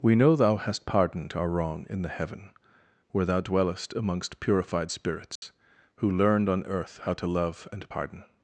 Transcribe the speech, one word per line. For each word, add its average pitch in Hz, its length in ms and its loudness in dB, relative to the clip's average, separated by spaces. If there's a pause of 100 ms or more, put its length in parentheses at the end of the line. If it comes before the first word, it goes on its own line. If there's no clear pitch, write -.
We 113 120 6
know 139 200 6
thou 110 200 4
hast - 320 -6
pardoned 87 480 0
our 85 140 -2
wrong 82 400 -2
in 101 100 -4
the 87 80 -4
Heaven 92 440 -8 (580)
where 95 160 0
thou 92 140 2
dwellest 92 540 0
amongst 95 440 -4
purified 90 540 0
spirits - 640 -10 (440)
who 107 140 0
learned 104 380 4
on 95 180 0
earth 92 380 -8
how 90 100 -2
to 90 120 -6
love 87 460 -2
and 95 180 -14
pardon! - 380 -10 (180)